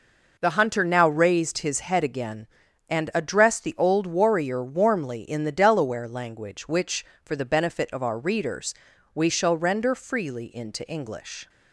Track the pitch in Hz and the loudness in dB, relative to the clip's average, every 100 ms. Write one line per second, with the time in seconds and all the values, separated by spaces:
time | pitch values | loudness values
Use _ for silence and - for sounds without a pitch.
0 | _ _ _ _ 175 160 220 214 175 175 | _ _ _ _ 0 4 2 2 4 6
1 | 165 151 170 175 160 - 156 139 - 180 | 6 6 4 4 0 -4 -4 -4 0 0
2 | 147 127 113 107 110 _ _ _ _ 160 | 0 -4 -6 -8 -14 _ _ _ _ -4
3 | 156 170 151 196 220 - 165 - 180 196 | 0 -2 0 6 6 4 -6 0 2 2
4 | 185 170 220 208 139 127 127 156 220 202 | 0 2 2 2 -2 -4 -4 2 2 2
5 | 135 117 - 151 151 143 202 214 135 120 | -2 -8 -6 -4 -4 4 4 4 0 -2
6 | 117 123 120 110 104 95 - 170 175 - | -6 -8 -10 -10 -12 -12 -2 -2 -2 -8
7 | - _ _ 147 127 156 170 - 139 131 | -10 _ _ -6 0 0 0 -4 -6 -4
8 | 123 113 151 220 135 87 - - _ _ | -4 -4 -4 -2 -4 -6 -10 -14 _ _
9 | _ - 160 - 175 165 175 208 247 254 | _ -2 0 2 0 2 0 0 -2 -4
10 | - 254 160 120 117 117 113 - - 165 | -4 -6 -4 -8 -10 -10 -10 -10 -10 -8
11 | 117 95 - - - _ _ | -8 -12 -12 -16 -18 _ _